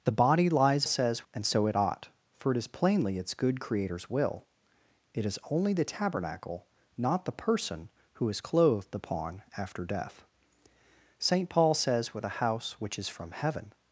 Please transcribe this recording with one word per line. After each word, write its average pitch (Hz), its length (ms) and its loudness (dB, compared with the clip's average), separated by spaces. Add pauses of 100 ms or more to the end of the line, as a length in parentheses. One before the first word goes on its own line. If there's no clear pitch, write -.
The 135 80 2
body 151 380 6
lies 139 380 4
says, 117 480 0
and 107 140 -6
so 107 200 2
it 104 100 0
ought, 101 320 0 (260)
for - 180 -2
it 123 60 0
is 113 80 -4
plainly 170 520 0
its 92 160 -6
good 131 260 0
Creator's 95 500 -4
will; 131 360 -2 (680)
it 107 120 -2
is 98 140 -4 (100)
only 190 240 0
the 170 100 0
tabernacle, 87 840 -4 (280)
not 143 300 0
the 165 60 -2
person, 87 580 -4 (240)
who 117 160 -2
is 104 120 -6
clothed 143 540 2
upon 85 480 -6 (140)
after 95 280 -6
death, - 380 -6 (960)
Saint 180 300 0
Paul 160 240 6
says, 120 400 0
"with 104 100 -6
a 104 160 -6
house 113 400 -2
which 107 180 -6
is 98 100 -6
from 87 240 -12
heaven." 143 420 -6 (180)